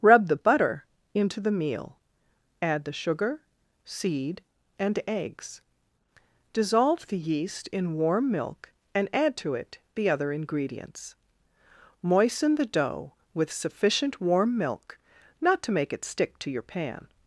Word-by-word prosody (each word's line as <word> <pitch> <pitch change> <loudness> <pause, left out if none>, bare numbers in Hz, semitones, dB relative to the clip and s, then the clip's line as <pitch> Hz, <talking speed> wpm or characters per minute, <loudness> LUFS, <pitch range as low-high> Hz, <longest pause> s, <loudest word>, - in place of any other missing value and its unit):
Rub 215 -3 +10
the 150 - +3
butter 300 - +4 0.3
into 205 -1 +1
the 215 0 0
meal, 165 -7 -3 0.6
add 155 -4 0
the 145 - -6
sugar, 205 - -2 0.4
seed, 160 -3 -3 0.4
and 200 +1 0
eggs; 210 0 -6 0.9
dissolve 230 - +3
the 200 - -3
yeast 160 +2 -3
in 180 -5 -3
warm 185 - +2
milk - - -5 0.2
and 200 0 +1
add 295 0 +3
to - - -3
it - - -10 0.2
the 215 -3 +1
other 145 -3 +1
ingredients. 145 -4 -6 0.9
Moisten 225 +12 +4
the 300 -2 +2
dough 155 - -2 0.2
with 160 -2 0
sufficient 210 - +1
warm 190 +7 +3
milk - - -4 0.4
not 370 +2 +4
to 230 - -2
make 145 -7 0
it - - -6
stick - - -2
to - - -6
your - - -4
pan. - - -7
195 Hz, 140 wpm, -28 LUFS, 160-225 Hz, 0.9 s, Rub